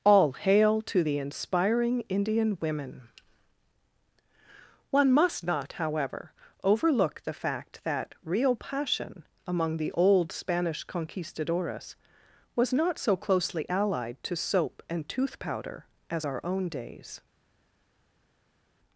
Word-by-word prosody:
All 200 -7 +8
hail 215 +8 +4
to 200 -5 +1
the 150 -2 0
inspiring 200 - 0
Indian 215 +2 +1
women! 145 -6 -5 1.8
One 275 -2 +5
must 310 - +4
not, 150 -5 -2
however, 155 -5 -3 0.3
overlook 235 +9 +3
the - - -3
fact - - -5
that" - - -3
real 245 +10 +2
passion" 275 +4 -3 0.2
among 165 -3 -1
the 155 - -2
old 185 -1 +4
Spanish 175 -3 -2
Conquistadores 170 0 -4 0.6
was 245 +1 +2
not 320 +5 +2
so 200 -4 +2
closely 180 -4 0
allied 180 - -1
to 175 - -3
soap 175 +1 0
and 165 -2 -4
tooth 265 +2 -2
powder - - -7 0.2
as 165 -2 -2
our 135 -3 -4
own 185 0 -1
days. 135 -8 -10
180 Hz, 115 wpm, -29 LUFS, 160-220 Hz, 1.8 s, All